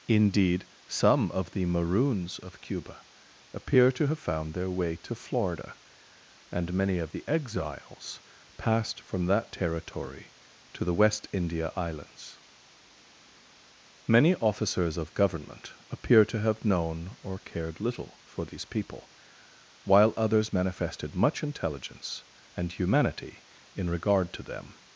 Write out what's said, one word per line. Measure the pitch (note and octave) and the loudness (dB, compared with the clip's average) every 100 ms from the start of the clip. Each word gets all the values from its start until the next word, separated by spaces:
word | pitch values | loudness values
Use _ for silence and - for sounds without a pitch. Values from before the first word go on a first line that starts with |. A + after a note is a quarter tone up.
| - | 4
Indeed, | G#2+ G#2 G2 F#2 F2+ - - - | 4 6 6 4 2 -4 -20 -12
some | - G#2 C#3+ F#2+ | 2 4 4 2
of | - D#2+ | -2 -4
the | G2+ | -2
Maroons | F2+ F2 E2+ F#2+ C#3 G#2+ F2 - | 0 0 2 2 2 0 -4 -10
of | F#2 - | -14 -16
Cuba | - F#2 - - - - - - - | -6 -6 -6 -18 -20 -20 -20 -20 -14
appear | - - B2+ B2+ | -12 2 4 4
to | C3 C#3+ | 4 -2
have | D#3 | -2
found | - D#2+ D#2 | -4 -4 -4
their | E2+ F#2 | -4 -2
way | F#2 F2 E2+ | 0 -2 -2
to | - | -8
Florida, | A2+ - B2+ F#2+ E2+ - - - - - - - - - | -10 -4 -2 0 -2 -8 -16 -20 -20 -20 -20 -20 -20 -6
and | F2 F2 | -4 -2
many | F#2 G2 F2+ | 0 0 0
of | D#2+ | -2
the | F2 - | -6 -4
Exiles | D#3+ C3 G2 D#2 C#2+ - - - - - - - - | -4 -2 -4 -4 -8 -14 -16 -14 -16 -20 -20 -20 -6
passed | A#2 A2+ G#2+ - | 0 0 -2 -10
from | - F#2 | -6 -2
that | F2 G2+ - | 2 0 0
Territory | - F2 E2 - - C2+ C#2+ - - - - - | -4 -2 -2 -6 -8 -8 -10 -18 -20 -20 -20 -20
to | - | -4
the | F2 | -2
West | F2 G#2+ - - | 4 4 2 -4
India | F#2+ F2 E2 D#2+ | -2 -2 -2 -4
Islands. | - E2+ D#2 C#2+ - - - - - - - - - - - - - - - - - - - - | -4 -4 -6 -12 -18 -20 -20 -20 -20 -20 -20 -20 -20 -20 -20 -20 -20 -20 -20 -20 -20 -20 -10 4
Many | A#2 D#3 | 6 6
officers | F3+ A2+ - G#2 - E2+ D#2+ | 4 0 0 -2 0 0 0
of | D#2 | -4
Government | - G2 E2 C#2+ - - - - | 2 2 2 -10 -16 -18 -20 -14
appear | - - A2+ | -12 4 6
to | G#2 G#2+ | 6 2
have | A2 G#2+ | 0 0
known | G#2+ F2+ E2 E2 F2 - | 2 2 0 -4 -8 -10
or | G2 F#2+ | -8 -8
cared | - E2 E2 E2 | -8 -6 -6 -4
little | A2+ A#2+ - - | -4 -4 -12 -14
for | - - | -12 -8
these | E2 F2 | -8 -8
people, | - A2 - - - - - - - - - - | -6 -4 -4 -10 -16 -20 -20 -20 -20 -20 -20 -16
while | - G2 G#2+ | 4 6 6
others | - A2 G#2+ G#2+ | 2 2 2 2
manifested | F#2 F#2 - E2 - D#2 | 0 0 -2 -6 -4 -6
much | F2 C#3 - | 2 0 0
intelligence | D3 C#3 E2 C#2 - - - - - - - | -8 -4 -6 -6 -12 -14 -12 -14 -16 -20 -14
and | - F2 | -6 -6
humanity | - F2+ C3+ A2 - D2+ - - - - | -2 0 2 2 -2 -14 -16 -20 -20 -14
in | - F2 | -6 -2
regard | E2+ G#2 G2+ F2 | 0 2 2 2
to | - | -6
them. | - G#1+ G1+ - - | -10 -10 -12 -20 -20